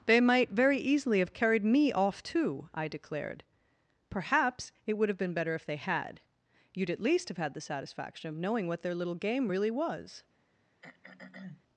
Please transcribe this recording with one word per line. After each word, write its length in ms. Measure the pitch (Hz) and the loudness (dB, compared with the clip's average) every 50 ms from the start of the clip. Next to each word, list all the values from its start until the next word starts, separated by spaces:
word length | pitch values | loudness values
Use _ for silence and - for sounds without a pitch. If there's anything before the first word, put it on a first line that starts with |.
| _ | _
"They 120 | - 226 240 | 6 6 6
might 300 | 247 247 247 254 247 - | 6 6 6 4 2 2
very 300 | 196 220 254 277 285 254 | 2 4 4 4 4 2
easily 400 | - 247 285 294 - 254 214 190 | 2 2 2 2 2 2 2 2
have 140 | 185 175 _ | 2 0 _
carried 300 | - 240 226 226 226 202 | 0 2 4 4 4 4
me 280 | 214 233 285 302 269 | 4 6 6 6 4
off 320 | - 185 196 202 202 - - | 4 2 2 0 0 -4 -12
too," 460 | - - 339 311 196 139 135 - - - | -4 -2 0 0 0 -2 -4 -10 -10 -6
I 140 | 160 156 | -6 -6
declared. 560 | 156 - 147 - - 156 147 - - - - - _ _ _ _ _ _ _ _ _ _ _ _ _ | -6 -6 -10 -10 -8 -6 -6 -6 -6 -8 -12 -16 _ _ _ _ _ _ _ _ _ _ _ _ _
"Perhaps 640 | - 196 160 - 269 302 285 254 254 - - - _ _ _ | -8 -8 0 2 4 4 4 2 -2 -4 -16 -16 _ _ _
it 80 | - 214 | -4 0
would 140 | 208 214 202 | 0 0 0
have 80 | 202 | 0
been 180 | 180 196 180 170 | -2 -4 -2 -2
better 180 | 170 160 165 160 | -2 -2 -2 -4
if 140 | 156 - | -6 -4
they 80 | - 147 | -6 -8
had. 460 | 147 - 185 175 151 - - - - _ _ _ _ _ _ _ _ _ _ - | -6 -2 -2 -2 -2 -2 -6 -12 -16 _ _ _ _ _ _ _ _ _ _ -4
You'd 160 | 185 190 175 | -4 -2 -2
at 100 | 170 - | -2 -2
least 280 | 185 262 339 349 - | 0 2 2 2 0
have 100 | - 190 | -4 -6
had 160 | 180 160 143 - | -4 -4 -4 -6
the 80 | 156 | -8
satisfaction 640 | - - 151 139 143 - - - 139 - - - - | -8 -6 -6 -6 -6 -8 -10 -10 -10 -10 -10 -10 -10
of 140 | 160 156 160 | -8 -6 -4
knowing 240 | 175 196 233 240 185 | -2 -2 -2 -2 -2
what 160 | 170 170 170 | -2 -4 -4
their 140 | - 180 175 | -4 -6 -4
little 180 | 175 175 175 175 | -2 -4 -4 -4
game 360 | 170 - 202 233 277 269 | -4 -4 -2 0 0 0
really 240 | 202 180 190 208 220 | 0 0 0 0 0
was!" 520 | 226 262 320 320 180 151 85 - - - _ _ _ _ _ _ _ _ _ _ _ _ - - - _ _ - - - - 190 - 196 190 180 151 _ _ _ _ | 0 -2 -4 -4 -4 -8 -10 -14 -18 -20 _ _ _ _ _ _ _ _ _ _ _ _ -20 -20 -20 _ _ -20 -20 -20 -20 -18 -16 -16 -14 -14 -16 _ _ _ _